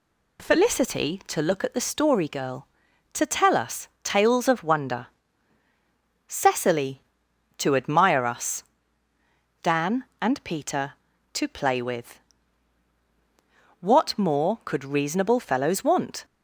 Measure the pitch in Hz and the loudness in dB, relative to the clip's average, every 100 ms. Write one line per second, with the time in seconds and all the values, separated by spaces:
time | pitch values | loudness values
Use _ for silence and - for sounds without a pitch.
0 | _ _ _ - - 302 453 - 262 190 | _ _ _ -20 0 2 4 2 -2 -2
1 | 131 190 - - 151 190 254 247 - - | -4 -6 -6 -4 -2 -2 -4 -4 -6 -2
2 | 302 240 156 143 131 127 - _ _ _ | 0 2 -2 -6 -8 -10 -14 _ _ _
3 | _ - 311 - 392 156 113 - - _ | _ -4 -2 2 2 2 -2 -10 -14 _
4 | - 202 214 247 247 247 156 156 135 120 | -2 2 4 4 2 0 2 0 0 -6
5 | 127 _ _ _ _ _ _ _ _ _ | -10 _ _ _ _ _ _ _ _ _
6 | _ _ _ - 392 - 208 160 135 135 | _ _ _ 2 2 4 0 0 -2 -8
7 | _ _ _ _ _ - 147 135 139 156 | _ _ _ _ _ -2 2 2 2 4
8 | 190 143 123 120 - - _ _ _ _ | 4 4 0 -4 -8 -8 _ _ _ _
9 | _ _ _ _ _ _ 175 165 170 254 | _ _ _ _ _ _ -2 0 0 -4
10 | - _ 208 277 - 160 - 143 139 - | -6 _ -2 -2 -4 -8 -4 -6 -6 -10
11 | _ _ _ - 294 - 139 127 123 120 | _ _ _ -6 -6 -2 -2 -2 -4 -8
12 | - - _ _ _ _ _ _ _ _ | -12 -20 _ _ _ _ _ _ _ _
13 | _ _ _ _ _ _ _ _ 175 269 | _ _ _ _ _ _ _ _ 2 4
14 | - - 185 143 165 226 - 147 135 143 | 2 -2 0 2 0 -2 -6 -6 -2 -2
15 | 143 180 190 233 - 127 147 190 269 240 | 0 -2 2 0 2 0 0 0 0 0
16 | - - - _ | 0 -10 -16 _